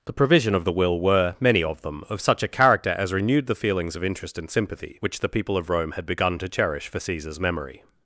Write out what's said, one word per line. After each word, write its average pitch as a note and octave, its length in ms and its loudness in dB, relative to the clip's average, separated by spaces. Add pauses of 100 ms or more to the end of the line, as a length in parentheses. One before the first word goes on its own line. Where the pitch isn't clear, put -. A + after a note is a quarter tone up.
The - 80 -10
provision C3+ 420 4
of E2+ 100 0
the F2+ 60 2
will F2 280 2
were, F#2 400 4
many A#2 240 4
of D#2 200 -4
them, D2 260 -8
of G#2+ 120 -6
such - 200 2
a A2 60 -2
character C3 500 4
as F#2 160 -2
renewed A#2+ 320 0
the A#2+ 80 -2
feelings F2+ 420 -2
of E2+ 80 -6
interest F#2 360 -6
and E2 100 -12
sympathy - 500 -4
which - 200 -6
the G2+ 100 -2
people G2+ 280 -2
of E2+ 120 -4
Rome E2+ 220 0
had E2+ 160 -8
begun F2+ 320 0
to F#2 100 -6
cherish D#2+ 380 -2
for - 120 -8
Caesar's D#2 400 -8
memory. D#2 440 -4 (220)